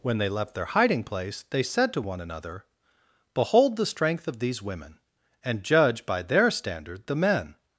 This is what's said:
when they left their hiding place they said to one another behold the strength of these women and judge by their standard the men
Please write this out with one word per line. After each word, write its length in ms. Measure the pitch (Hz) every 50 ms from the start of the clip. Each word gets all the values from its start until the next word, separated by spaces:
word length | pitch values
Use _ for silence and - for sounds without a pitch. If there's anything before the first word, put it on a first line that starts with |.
when 160 | - 131 117
they 120 | 107 104 98
left 260 | 98 104 104 - _
their 180 | - - - -
hiding 300 | 202 240 240 190 120 110
place 400 | - 104 92 92 98 - - - _
they 100 | - 139
said 320 | 123 - - - 254 240 240
to 80 | 143
one 220 | 104 98 92 90
another 420 | 87 85 82 78 80 85 82 95 _ _ _ _ _ _ _ _ _ _ _ _ _ _ _
behold 420 | 131 120 - - 233 269 277 226
the 100 | 220 214
strength 440 | - - - 160 156 170 160 - -
of 100 | 131 110
these 220 | 123 123 123 113
women 360 | 98 101 95 82 73 76 80 _ _ _ _ _ _ _ _ _ -
and 180 | 127 117 107
judge 440 | 95 - 151 160 156 127 113 113 -
by 160 | - 95 90
their 280 | 87 87 127 180 226 233
standard 580 | - - - 101 85 80 78 85 87 98 -
the 80 | - 143
men 400 | 151 175 202 196 131 82 76 76 _ _ _ _